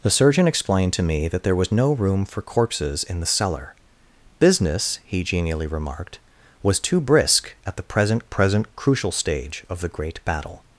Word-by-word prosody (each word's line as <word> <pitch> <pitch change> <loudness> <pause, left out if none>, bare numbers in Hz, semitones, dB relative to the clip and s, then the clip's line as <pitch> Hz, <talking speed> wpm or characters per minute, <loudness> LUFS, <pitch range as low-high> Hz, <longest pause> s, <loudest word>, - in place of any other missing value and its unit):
The 105 - +1
surgeon 145 - +6
explained 95 - +1
to - - 0
me 80 -2 -1
that 90 +2 -4
there 95 -3 +1
was 90 0 -1
no 130 +7 +3
room 100 -6 0
for 100 - -9
corpses 95 -12 -1
in 90 -2 -8
the 85 - -6
cellar; - - -1 0.6
business, 180 +4 +3
he 90 -1 -4
genially 80 -3 -3
remarked, 75 -2 -9 0.5
was 100 -1 +3
too 180 - +1
brisk 155 -1 +4
at - - -8
the - - -8
present 110 +3 -1
present 105 +2 0
crucial 135 -2 0
stage - - -4
of 90 -1 -8
the 85 - -4
great 80 +1 -9
battle. - - -6
95 Hz, 180 wpm, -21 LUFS, 85-115 Hz, 0.6 s, surgeon